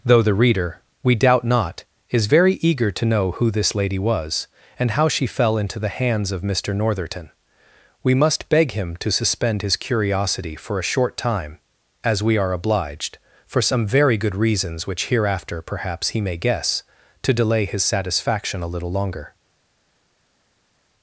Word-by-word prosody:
Though 120 -2 +6
the 105 -1 +3
reader, 95 -6 +2 0.2
we 125 - +5
doubt 125 +1 +4
not, 120 -7 0 0.3
is 115 -3 +2
very 175 - +5
eager 135 -10 +1
to 110 - -3
know 105 -5 +1
who 115 +5 0
this 105 0 +1
lady 100 -1 -1
was, 95 -7 -1 0.3
and 125 -2 0
how 155 +6 +3
she 135 - +1
fell 115 -2 +1
into 105 +2 -4
the 105 -1 -3
hands 110 -6 -1
of 95 -3 -5
Mister 100 0 -2
Northerton, 95 -5 -3 0.7
we 130 - +3
must 150 +3 +2
beg 155 -5 +4
him 90 -5 -5
to 105 +4 -3
suspend 115 +1 +2
his 100 -2 +2
curiosity 100 - -1
for 100 +5 -5
a 90 - -1
short 125 -2 0
time, 95 -11 -3 0.4
as 110 -3 +1
we 110 0 +3
are 95 -2 0
obliged, 90 -6 -3 0.3
for - - 0
some 115 -3 +2
very 135 +2 +4
good 105 -2 -2
reasons 95 -6 0
which 95 -3 -3
hereafter 100 -8 -1
perhaps 80 - -4
he 110 - -3
may 90 -4 -4
guess, 100 -6 0 0.4
to 130 - +2
delay 115 -2 +1
his 95 -1 0
satisfaction 100 0 0
a 85 - -5
little 90 0 -6
longer. 95 -5 -5
105 Hz, 170 wpm, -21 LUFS, 95-120 Hz, 0.7 s, Though